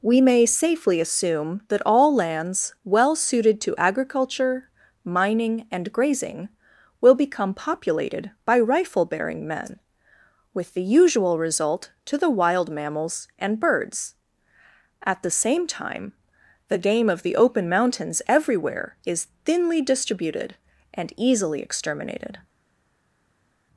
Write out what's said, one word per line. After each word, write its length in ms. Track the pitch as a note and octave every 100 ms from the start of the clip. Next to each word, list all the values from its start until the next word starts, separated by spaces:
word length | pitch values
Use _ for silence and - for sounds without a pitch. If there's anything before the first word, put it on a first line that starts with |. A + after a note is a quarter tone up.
We 160 | - B3
may 280 | C4 B3 A#3
safely 520 | - E4 E4 - E3+
assume 640 | E3 - F3+ D#3+ D#3 F#3+ _
that 180 | G#3
all 280 | - A3+ D4
lands 600 | C4+ E3 D#3+ E3+ F#3 - _
well 320 | F#3+ G#3 C4+
suited 460 | D#4 - B3 A3 G#3+
to 140 | -
agriculture, 960 | - F3+ G#3+ C4+ C4+ C4 - C4 B3+ - _ _ _
mining 640 | F3+ F3+ G3 A3+ A3+ A3+ -
and 200 | F3+ F3+
grazing 580 | - C#4+ C#4 - - F#3 _ _ _ _ _
will 120 | A#3+
become 400 | C4 C#4 - G3
populated 800 | G3 - E4 - D#3 - F#3 G3+ _
by 160 | - B3
rifle 460 | A3+ D4+ F4+ G3
bearing 420 | E3+ D#3 D#3 D#3+ D3+
men, 320 | D#3 - - _ _ _ _ _ _ _
with 180 | - F3
the 80 | F#3
usual 560 | F#3 C#4 F4+ A#3+ F3+ E3
result 540 | E3 D#3 D3+ E3+ - _
to 120 | - D4
the 140 | F4
wild 400 | A3 E3+ F3+ D#3+
mammals 560 | D3+ D3 D3+ D#3+ - - _
and 220 | G3+ A3
birds. 560 | E4 F3 - - - _ _ _ _ _ _ _ _ _
At 160 | - F#3
the 100 | F3+
same 360 | - A3 E4 E4+
time, 460 | - - - G3+ _ _ _ _ _ _
the 120 | -
game 280 | G3 A3+ A3
of 140 | F#3
the 140 | F3
open 340 | - B3 A#3 E3+
mountains 540 | F#3 B3 - D#3+ E3 -
everywhere 680 | C#4+ D#4 G#3 D3+ - - _
is 220 | - E3+ - _
thinly 380 | - F4 E4+ E4
distributed 720 | C4+ C4 - G3 D#3+ - - - _ _ _
and 180 | - E3+
easily 460 | - A#3+ A#3 F3 D3
exterminated. 800 | - - - D3 - - - - _ _ _ _ _ _ _ _ _ _ _ _ _